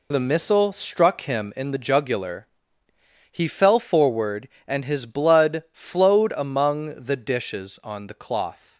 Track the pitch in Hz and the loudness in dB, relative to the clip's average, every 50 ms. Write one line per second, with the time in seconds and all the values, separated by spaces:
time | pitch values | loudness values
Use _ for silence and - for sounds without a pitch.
0 | _ _ 143 135 127 127 147 165 - - 208 208 202 202 190 - - - - - | _ _ -2 -2 0 0 0 -2 0 2 2 2 2 2 0 -2 -2 -2 2 4
1 | 170 180 196 - - - 127 110 104 104 104 - 135 139 135 135 117 - 135 147 | 4 4 4 0 -6 -4 -4 -4 -4 -6 -8 -8 -6 -6 -6 -6 0 2 2 2
2 | 147 127 120 101 92 90 87 92 _ _ _ _ _ _ _ _ _ _ _ _ | 2 0 -4 -4 -4 -8 -10 -12 _ _ _ _ _ _ _ _ _ _ _ _
3 | _ _ _ _ _ _ _ - 170 156 - - 196 196 220 240 - - - 160 | _ _ _ _ _ _ _ -4 -4 -4 0 4 4 4 4 4 0 2 2 4
4 | 147 135 117 113 107 104 101 104 117 _ _ _ _ - 139 143 127 131 147 139 | 4 4 2 -2 -4 -4 -4 -8 -10 _ _ _ _ -6 -6 -6 -4 -4 -6 -6
5 | 123 117 _ 143 147 165 165 160 156 156 151 160 _ _ _ - - - - 175 | -6 -8 _ 0 4 6 6 6 6 4 0 -6 _ _ _ -20 -18 -6 0 2
6 | 185 196 202 214 214 220 - - 143 139 135 135 143 147 147 151 151 156 131 123 | 4 6 6 4 2 0 -2 -4 -6 -4 0 0 0 0 0 -2 -6 -10 -10 -12
7 | 127 117 143 127 113 - 127 123 - - - 98 95 95 - - _ 117 104 101 | -6 -6 -6 -6 -2 -4 -4 -4 -4 -6 -8 -8 -10 -10 -14 -16 _ -10 -10 -10
8 | 104 95 - _ - - 123 107 95 85 85 _ _ - _ | -10 -14 -14 _ -10 -6 -4 -4 -4 -4 -8 _ _ -20 _